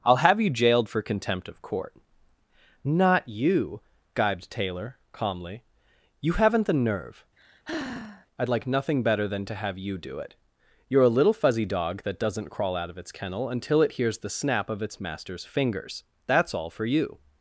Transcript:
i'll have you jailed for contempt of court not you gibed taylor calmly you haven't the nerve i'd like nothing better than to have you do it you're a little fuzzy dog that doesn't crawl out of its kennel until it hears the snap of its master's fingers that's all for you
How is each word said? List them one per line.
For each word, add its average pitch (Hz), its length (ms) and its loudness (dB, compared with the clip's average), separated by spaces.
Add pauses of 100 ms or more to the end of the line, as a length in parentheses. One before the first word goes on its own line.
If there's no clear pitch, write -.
i'll 131 220 6
have 208 160 6
you 214 80 2
jailed 117 400 4
for 107 140 -2
contempt 95 440 -4
of - 140 -16
court - 340 -8 (880)
not 180 440 2
you 113 540 0 (340)
gibed 101 340 0
taylor 95 480 -6 (140)
calmly 92 500 -6 (580)
you 160 140 0
haven't 220 320 4
the 185 80 2
nerve 107 500 0 (1160)
i'd 123 100 0
like 120 180 0
nothing 135 360 0
better 104 260 2
than 98 160 -4
to 104 100 -8
have 98 220 -6
you 95 220 -6
do 69 220 -10
it - 160 -12 (520)
you're 131 140 6
a 120 120 6
little 175 200 6
fuzzy 113 320 2
dog 90 380 -2
that 98 140 -6
doesn't 104 300 -2
crawl 95 260 -2
out 87 140 -4
of 85 80 -14
its - 160 -14
kennel 104 380 -6
until 151 320 2
it - 180 0
hears 113 160 0
the - 140 -10
snap 120 400 -2
of 104 100 -4
its - 180 -8
master's 87 460 -10
fingers - 580 -4 (220)
that's 151 300 0
all 82 160 -6
for 113 160 -6
you 135 320 -2 (220)